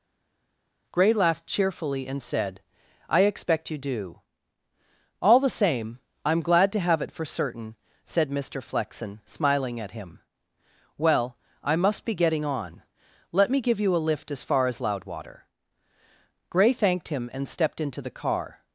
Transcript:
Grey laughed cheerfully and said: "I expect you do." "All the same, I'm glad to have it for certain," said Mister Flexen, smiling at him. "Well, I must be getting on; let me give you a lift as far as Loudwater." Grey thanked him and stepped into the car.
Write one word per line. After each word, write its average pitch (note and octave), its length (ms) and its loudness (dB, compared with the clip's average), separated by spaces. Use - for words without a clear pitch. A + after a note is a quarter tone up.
Grey G3 200 4
laughed F3+ 360 2
cheerfully D3+ 580 -2
and C3+ 160 -4
said: G2+ 380 -4
"I F3 120 4
expect G3 500 0
you D3+ 60 -6
do." A#2+ 420 -4
"All A3+ 200 6
the C4 100 2
same, B2 480 -2
I'm D#3+ 220 0
glad F3 280 4
to F#3 120 -2
have E3 160 2
it B2+ 80 -6
for D#3+ 160 -8
certain," A#2 480 -6
said D#3 260 -2
Mister C#3 320 -4
Flexen, G#2+ 640 -6
smiling C#3 540 -2
at G#2+ 180 -8
him. F2 220 -12
"Well, C#3 420 2
I D3 100 0
must F#3 300 0
be A3 100 -2
getting D#3+ 300 0
on; G2+ 400 -6
let F#3+ 180 2
me C4+ 100 2
give A3 200 0
you F#3+ 160 2
a D#3+ 80 0
lift D#3 260 -2
as C#3+ 140 -8
far C3 240 2
as B2 120 -4
Loudwater." F#2 680 -6
Grey G3+ 220 4
thanked F3+ 360 0
him B2 260 -4
and C3+ 140 -6
stepped - 320 -2
into D3 200 -4
the B2 120 -8
car. G#2 480 -4